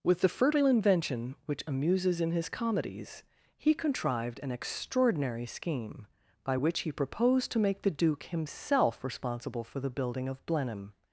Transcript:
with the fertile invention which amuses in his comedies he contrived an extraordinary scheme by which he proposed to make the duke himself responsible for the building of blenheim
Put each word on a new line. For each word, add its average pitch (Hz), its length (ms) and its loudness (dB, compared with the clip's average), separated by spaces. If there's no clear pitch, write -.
with 175 180 2
the 185 80 6
fertile 285 360 4
invention 175 680 2
which 143 220 -4
amuses 170 540 0
in 165 100 2
his 170 180 -2
comedies 127 720 -4
he 302 200 2
contrived 123 680 -2
an 135 80 -4
extraordinary 135 960 -2
scheme 117 600 -6
by 131 120 0
which 143 260 0
he 156 120 -2
proposed 247 580 2
to 240 80 0
make 202 240 2
the 196 80 4
duke 156 340 2
himself 165 760 0
responsible 120 640 -4
for - 160 -8
the 131 100 -2
building 127 380 -2
of 131 180 -8
blenheim 117 460 -2